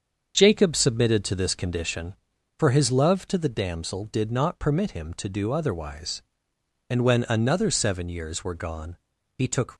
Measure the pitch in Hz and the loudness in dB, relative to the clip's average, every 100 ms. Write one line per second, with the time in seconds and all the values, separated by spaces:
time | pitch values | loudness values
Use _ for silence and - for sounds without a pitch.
0 | _ _ _ - 196 214 190 139 139 113 | _ _ _ 6 6 6 2 4 0 2
1 | 117 110 - 95 90 - 90 85 80 - | 2 2 0 -2 -2 -2 -4 -2 -4 -6
2 | 85 - _ _ _ _ 156 131 120 127 | -10 -14 _ _ _ _ 4 4 4 2
3 | 151 190 - 190 151 110 95 82 80 92 | 4 2 0 -2 -2 -2 -2 -4 -6 -8
4 | 107 113 110 123 156 - 151 147 202 - | -6 -4 -2 0 0 0 0 0 -2 -6
5 | 82 - 104 101 104 151 147 85 73 73 | -10 -8 -6 -2 -2 -2 -2 -4 -8 -10
6 | - - _ _ _ _ _ _ _ 123 | -10 -10 _ _ _ _ _ _ _ 0
7 | 123 120 120 110 117 180 214 - 107 92 | 4 2 2 2 2 2 0 0 0 -2
8 | 87 85 80 80 90 85 85 80 80 87 | -6 -8 -8 -8 -8 -6 -8 -8 -10 -14
9 | _ _ _ - 127 - 120 | _ _ _ -4 -2 -2 -2